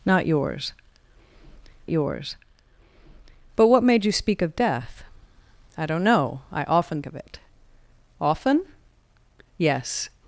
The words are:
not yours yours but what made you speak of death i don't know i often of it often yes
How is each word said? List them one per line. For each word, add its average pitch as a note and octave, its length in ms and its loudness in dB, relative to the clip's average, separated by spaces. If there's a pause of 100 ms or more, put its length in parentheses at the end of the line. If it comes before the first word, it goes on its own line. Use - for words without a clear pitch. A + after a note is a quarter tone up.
not F#3 200 4
yours C#3+ 480 -2 (1160)
yours D3 480 -4 (1200)
but A3+ 120 6
what B3 160 6
made A#3 200 4
you G#3 80 2
speak - 300 -2
of E3 140 -4
death C#3+ 460 -2 (760)
i D#3+ 80 -6
don't E3 180 -2
know C#3 380 2 (100)
i D3 120 -6
often D#3 420 0
of - 100 -14
it - 240 -16 (840)
often C4 420 0 (920)
yes C#3 520 -2 (180)